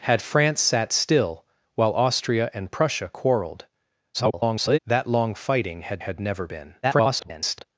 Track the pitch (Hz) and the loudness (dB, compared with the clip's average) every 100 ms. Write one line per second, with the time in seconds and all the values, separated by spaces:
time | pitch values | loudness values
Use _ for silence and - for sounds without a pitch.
0 | - 117 - 151 151 147 - 120 113 - | 2 2 2 2 2 2 0 0 0 -2
1 | - 151 92 82 _ _ _ - 110 104 | 2 2 2 -4 _ _ _ 0 2 4
2 | 127 - - 113 117 104 95 - 156 - | 2 0 0 0 0 -4 -8 0 0 0
3 | 90 - 131 120 85 82 - _ _ _ | -8 -2 2 2 0 -10 -20 _ _ _
4 | _ - 113 - 117 110 - 143 - 120 | _ -2 -2 0 0 0 2 0 2 0
5 | 120 117 113 101 - 135 98 85 80 98 | 2 0 0 -2 -2 0 -2 -8 -8 -8
6 | - 87 101 98 85 80 73 - 131 143 | -6 -4 -4 -4 -6 -8 -14 -4 0 4
7 | 113 127 - 78 80 - - | 2 0 -8 -8 -8 -8 -12